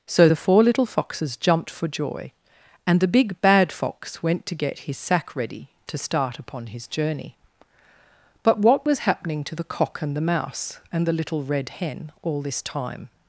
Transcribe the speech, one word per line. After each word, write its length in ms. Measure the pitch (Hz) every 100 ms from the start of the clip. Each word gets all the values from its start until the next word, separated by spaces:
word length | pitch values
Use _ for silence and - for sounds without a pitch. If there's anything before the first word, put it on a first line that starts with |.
So 220 | - - 165
the 100 | 160
four 280 | - 190
little 220 | 226 226 202
foxes 500 | - - - 151 -
jumped 340 | - 165 -
for 180 | - 165
joy, 440 | - 139 - 135 _ _ _ _ _ -
and 120 | 175
the 80 | 180
big 320 | 240 220 190
bad 300 | 196 196 180
Fox 520 | - 127 - - -
went 220 | 165 175 -
to 80 | 160
get 240 | 139 -
his 180 | - 131
sack 380 | - 175 - 135
ready 340 | 117 - 139 _ -
to 100 | 147
start 420 | - 156 131 -
upon 280 | - 131 113
his 200 | 120 -
journey. 480 | - 156 156 143 _ _ _ _ _ _ _ _ _ _ _
But 180 | 220 214
what 260 | 214 285 302
was 140 | 294
happening 440 | - 185 170 151
to 120 | 143 156
the 80 |
Cock 380 | - - 151 -
and 140 | 147 143
the 60 |
Mouse, 580 | 165 170 - - - - _
and 140 | 165 170
the 60 |
little 320 | 165 156 156
Red 260 | 135 143 127
Hen, 420 | - 170 123 151 _
all 200 | 175 147
this 200 | 143 135
time? 480 | - 147 123 117 120 _